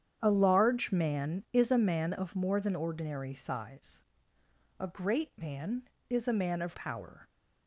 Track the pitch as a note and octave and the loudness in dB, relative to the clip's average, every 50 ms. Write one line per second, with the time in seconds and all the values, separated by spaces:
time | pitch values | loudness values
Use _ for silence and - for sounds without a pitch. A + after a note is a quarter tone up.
0 | _ _ _ _ - G#3+ G3+ G3 G3 F#3+ F#3 F#3+ G#3+ A#3+ B3+ A#3+ - - G3 F3 | _ _ _ _ 2 2 4 6 6 6 6 6 6 4 4 0 -2 0 0 0
1 | E3 D3+ D3 C#3+ C#3 D3 E3 F#3+ - _ - B3 A#3+ A#3+ C4 A#3+ A3 F#3+ E3+ D#3+ | 2 0 0 -2 -2 -2 -4 -6 -8 _ 4 4 4 6 4 2 4 2 2 0
2 | D#3+ E3+ F3+ - F#3 F3 - F#3 F#3 F#3 G3 G3+ F#3+ G3+ F#3+ D3+ E3 E3+ D#3+ D#3 | 0 -2 -2 -4 -6 -4 -4 -4 -2 0 0 0 0 -2 -2 -2 -2 -4 -4 -4
3 | D#3+ D3+ D3 C3+ C3+ C3 C3+ - - - C#3 A#2 G#2 A2 C3+ - - - - - | -6 -6 -4 -6 -6 -8 -8 -8 -6 -6 -6 -6 -6 -10 -14 -18 -18 -20 -20 -20
4 | _ _ _ _ _ _ _ _ _ _ _ _ _ _ _ _ F#3 F3 - - | _ _ _ _ _ _ _ _ _ _ _ _ _ _ _ _ -8 -8 -6 -4
5 | F3 G3 A3+ D4 D#4+ _ _ - E3 D#3 C#3 C3+ D3+ F#3+ A#3+ B3+ - _ _ _ | -2 0 0 0 -2 _ _ -10 -8 -8 -6 -6 -4 -4 -6 -6 -8 _ _ _
6 | _ _ B3 A#3+ A#3 B3 A3+ G#3 F#3 F3 F3 E3+ E3+ F3 - - - D3+ A#2+ A2 | _ _ -2 0 0 0 0 0 0 0 0 -2 -2 -6 -6 -8 -8 -6 -6 -6
7 | F#2 - - - - _ _ _ _ _ _ _ _ | -10 -12 -16 -20 -20 _ _ _ _ _ _ _ _